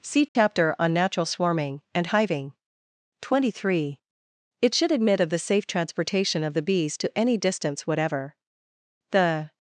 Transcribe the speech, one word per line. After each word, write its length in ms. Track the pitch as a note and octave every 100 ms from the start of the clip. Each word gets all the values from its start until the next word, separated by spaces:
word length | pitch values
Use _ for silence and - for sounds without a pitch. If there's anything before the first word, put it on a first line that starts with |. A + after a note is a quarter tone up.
(See 220 | - D4
Chapter 500 | D4 - G#3+ - D#3+ -
on 140 | E3
Natural 340 | E3 F#3+ - E3
Swarming, 560 | - F3 E3 C#3+ C#3 _
and 140 | F3 E3+
Hiving.) 480 | G#3+ G#3+ D3+ C#3 _ _ _ _ _ _ _
Twenty 400 | - C4 C4 -
three. 400 | G3 F3 D3 C#3+ _ _ _ _ _ _
It 120 | B3
should 180 | - E4
admit 280 | C#4+ A3 G3
of 100 | E3+
the 80 | E3+
safe 300 | - G3+ -
transportation 720 | F3+ E3 - E3 G3 G3 E3+
of 120 | D#3
the 80 | D3+
bees 340 | D#3 F#3+ D3+ -
to 120 | - -
any 180 | A#3+ A3
distance 500 | F#3 F#3 D#3 C#3+ -
whatever. 520 | D#3 D#3 C#3+ C#3 _ _ _ _ _ _ _ _
The 400 | G3 F3 D#3 D3+ _